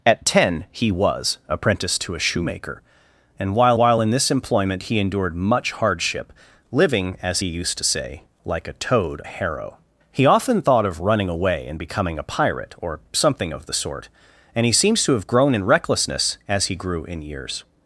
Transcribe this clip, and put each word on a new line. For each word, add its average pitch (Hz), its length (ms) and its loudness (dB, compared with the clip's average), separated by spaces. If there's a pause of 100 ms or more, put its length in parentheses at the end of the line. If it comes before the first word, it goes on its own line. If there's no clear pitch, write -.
At 113 200 4
ten 98 460 2
he 113 200 0
was 87 460 0 (100)
apprenticed - 540 0
to 87 140 -6
a 78 40 -8
shoemaker, 87 640 -4 (580)
and 98 140 -2
while 120 260 6
while 117 260 4
in 110 120 2
this 135 180 0
employment 98 540 0
he 110 160 0
endured 95 340 -2
much 104 380 0
hardship, - 600 -2 (380)
living, 120 520 0
as 90 180 -2
he 98 80 -2
used 82 320 -4
to - 60 -6
say," 65 400 -4 (200)
like 82 240 -4
a 71 60 -12
toad 87 480 -2
a - 40 -16
harrow.'' 67 520 -6 (340)
He 131 160 2
often 214 340 4
thought 117 260 4
of 82 120 -4
running 101 300 2
away 85 400 -2
and 78 100 -8
becoming 82 400 -4
a 71 40 -8
pirate, 82 560 -2
or 80 200 -6 (140)
something 110 400 0
of - 140 -12
the - 60 -10
sort, 69 360 -8 (480)
and 117 100 2
he 113 60 2
seems 214 320 2
to 147 80 4
have 104 140 0
grown 127 280 4
in 101 80 0
recklessness - 760 0 (100)
as 101 160 0
he 95 100 -4
grew 87 300 -4
in 85 160 -10
years. 71 420 -10 (240)